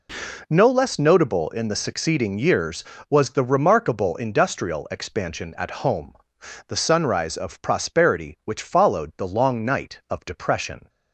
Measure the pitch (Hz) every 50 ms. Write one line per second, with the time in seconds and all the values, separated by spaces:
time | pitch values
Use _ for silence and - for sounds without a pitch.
0 | _ - - - - - - - - _ 151 175 214 262 254 254 269 233 - -
1 | 147 151 180 190 160 110 101 87 78 - - 113 113 110 101 - - - - -
2 | - 156 160 139 120 101 95 104 127 180 160 101 82 78 80 - - - - -
3 | - _ 143 147 139 - _ 143 127 120 139 135 143 175 214 233 220 - 120 98
4 | 104 90 82 - 120 110 104 147 180 185 - - 113 87 80 73 - - 92 -
5 | - - _ 110 95 82 82 - 92 82 - - 90 87 - - - 139 110 82
6 | 73 - - _ _ _ _ _ - - - - - _ 104 - - - 160 165
7 | 165 127 101 87 82 82 - - 92 90 - _ - - 113 90 - - _ 165
8 | 175 151 101 82 80 71 - _ _ - 110 - - - - 170 202 175 104 85
9 | 76 76 _ - 101 90 92 113 127 135 127 113 110 123 139 101 71 - - -
10 | _ _ 95 85 _ - 90 _ - - 127 101 - - 69 - - _ _ _
11 | _ _